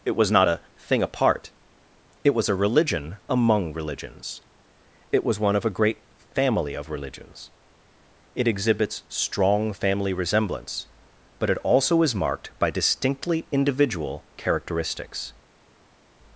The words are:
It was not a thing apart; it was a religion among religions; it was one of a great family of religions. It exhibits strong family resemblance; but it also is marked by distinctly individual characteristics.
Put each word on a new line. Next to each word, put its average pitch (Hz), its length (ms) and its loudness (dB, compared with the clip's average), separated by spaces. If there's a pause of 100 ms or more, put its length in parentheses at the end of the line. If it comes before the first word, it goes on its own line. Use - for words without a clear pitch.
It 117 120 -2
was 104 160 2
not 95 180 6
a 85 140 0 (160)
thing 123 260 0
apart; - 480 0 (720)
it 143 80 6
was 113 180 0
a 101 60 2
religion 101 600 0 (120)
among 110 440 2
religions; 73 680 -8 (720)
it 135 140 2
was 104 140 0
one 104 180 2
of 101 80 -2
a 110 60 0
great 107 320 0 (320)
family 98 400 0
of 71 140 -8
religions. - 640 -10 (840)
It 117 120 0
exhibits 104 640 0
strong 104 640 0
family 98 420 0
resemblance; 90 760 -2 (500)
but 107 100 0
it 98 100 2
also 135 440 2
is 139 120 0
marked 73 440 -4
by 87 120 0
distinctly 139 840 -2
individual 123 720 0 (100)
characteristics. - 960 -4 (1040)